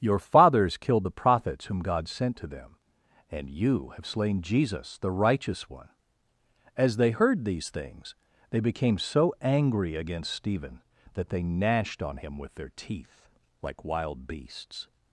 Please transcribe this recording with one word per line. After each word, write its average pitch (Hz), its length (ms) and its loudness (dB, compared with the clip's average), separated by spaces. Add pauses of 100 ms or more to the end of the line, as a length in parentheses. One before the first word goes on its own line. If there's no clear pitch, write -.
Your 101 140 4
fathers 127 600 6
killed 110 280 2
the 92 80 -4
prophets 113 540 2
whom 95 160 -4
God 82 260 -2
sent 123 300 -4
to - 100 -10
them; 65 300 -14 (520)
and 71 220 -10
you 85 460 0
have - 80 -16
slain 104 360 0
Jesus, 101 560 -2
the 95 140 -2
Righteous 107 580 0
One!" - 200 -18 (880)
As 123 180 2
they 117 160 4
heard 208 320 2
these 92 260 -4
things, - 460 -12 (360)
they 113 100 0
became 113 360 0
so - 440 0
angry 120 560 0
against 82 360 -6
Stephen, 78 480 -6 (340)
that 95 160 -6
they 90 120 -2
gnashed 101 580 0
on 71 180 -6
him 73 180 -12
with 71 180 -12
their 69 220 -12
teeth, - 520 -12 (320)
like 71 220 -10
wild 78 420 -4
beasts. - 600 -14 (260)